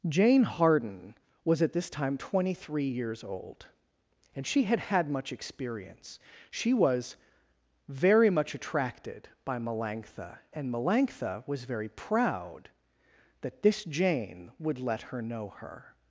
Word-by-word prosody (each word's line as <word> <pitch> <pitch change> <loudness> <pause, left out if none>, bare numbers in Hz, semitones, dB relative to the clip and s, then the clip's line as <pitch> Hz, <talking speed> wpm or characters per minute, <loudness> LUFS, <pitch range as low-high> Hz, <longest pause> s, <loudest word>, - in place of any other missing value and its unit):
Jane 230 - +7
Harden 115 - +2 0.3
was 165 0 +3
at 160 -1 +3
this 175 0 -1
time 140 -1 -3
twenty 185 +4 -1
three 150 -4 -4
years 120 -3 -4
old - - -11 0.7
and 135 -1 -7
she 280 - +4
had 230 +1 +2
had 175 -7 +1
much 135 -1 -4
experience. 115 -8 -9 0.3
She 235 - 0
was 125 - +2 0.7
very 200 +11 +6
much 150 -4 0
attracted 135 -6 -5 0.2
by 130 -2 -4
Melanctha, 115 -2 -6 0.2
and 140 -5 -5
Melanctha 180 - 0
was 140 -3 -5
very 110 -4 -5
proud 220 - -2 0.7
that - - -8
this 210 0 +4
Jane 145 - -1
would 155 -5 -3
let 120 -3 -3
her 125 - -8
know 115 -2 -7
her. - - -15
140 Hz, 135 wpm, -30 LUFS, 120-180 Hz, 0.7 s, Jane